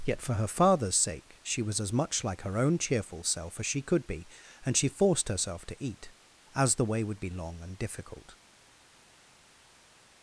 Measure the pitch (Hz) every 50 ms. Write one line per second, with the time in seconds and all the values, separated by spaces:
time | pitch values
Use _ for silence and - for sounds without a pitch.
0 | - - 120 - - - 117 98 110 104 - - 175 190 190 160 117 95 90 -
1 | - 107 82 67 - - - - - - - - 113 107 104 - 107 95 113 127
2 | 160 - - - - 107 92 - - 98 95 110 127 147 170 165 - - 139 110
3 | 98 - - 82 85 - - 87 82 82 - - - - - 139 - - 180 170
4 | - - 85 78 85 - - - - - - - - 131 120 - - 135 - -
5 | 196 196 160 - - - 101 - - 98 87 90 - - - - - 127 98 -
6 | - - - - - - - - - - - 131 135 123 - - 127 107 110 117
7 | 110 104 107 - - 92 90 92 82 82 85 82 82 90 92 - 117 101 - -
8 | - - - - - - - - - - - - - - - - - - - -
9 | - - - - - - - - - - - - - - - - - - - -
10 | - - - -